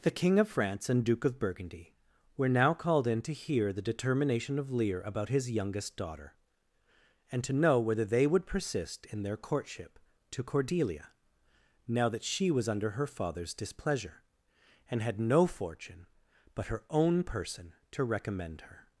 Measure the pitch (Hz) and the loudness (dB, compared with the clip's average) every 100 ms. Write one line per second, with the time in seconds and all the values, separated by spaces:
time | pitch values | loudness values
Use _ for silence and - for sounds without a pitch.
0 | 165 - 180 196 214 - 101 101 - 123 | 0 2 4 4 4 0 -2 -2 0 2
1 | 117 117 143 123 101 90 90 85 85 _ | 4 2 0 0 -4 -4 -12 -12 -18 _
2 | _ _ _ - 131 123 135 165 170 156 | _ _ _ -2 2 6 4 4 2 4
3 | 120 113 117 147 - 131 101 98 98 113 | 4 0 -2 -8 0 2 2 0 -4 -2
4 | 127 131 143 117 - 139 135 123 107 90 | 0 2 2 0 -2 -4 -2 0 0 0
5 | 98 107 104 135 123 110 101 101 - - | -4 -4 0 0 0 -2 -2 -4 -6 -8
6 | 90 76 71 _ _ _ _ _ _ _ | -8 -8 -14 _ _ _ _ _ _ _
7 | _ _ _ 127 123 135 165 127 113 110 | _ _ _ -6 -2 4 6 6 4 0
8 | 107 117 143 180 - 196 - - 82 - | 2 4 4 4 0 -4 -2 -4 -4 -12
9 | - 104 101 110 - 147 - - 82 - | -10 -6 -6 -6 -4 -4 -4 -14 -16 -20
10 | _ _ _ - 123 143 131 175 123 76 | _ _ _ -10 -2 -2 0 0 0 -2
11 | - _ _ _ _ _ _ _ - 120 | -12 _ _ _ _ _ _ _ -2 2
12 | 120 110 - - 190 135 113 104 107 104 | 2 0 -6 0 2 2 2 0 -2 -2
13 | 143 - 90 82 82 - 104 - 156 139 | -6 -4 -4 -4 -8 -8 -10 -6 -2 -2
14 | 98 - _ _ _ _ _ _ _ 120 | -4 -14 _ _ _ _ _ _ _ -4
15 | 113 101 113 147 175 - 87 80 - 87 | -2 -2 4 4 4 0 -8 -10 -18 -18
16 | 90 _ _ _ _ - - 113 _ 156 | -20 _ _ _ _ -8 -6 -6 _ 2
17 | 165 175 175 107 - - 85 _ _ - | 4 2 0 -6 -6 -10 -16 _ _ -4
18 | 127 104 - 95 82 80 - - - _ | 0 0 -2 -6 -6 -10 -16 -20 -20 _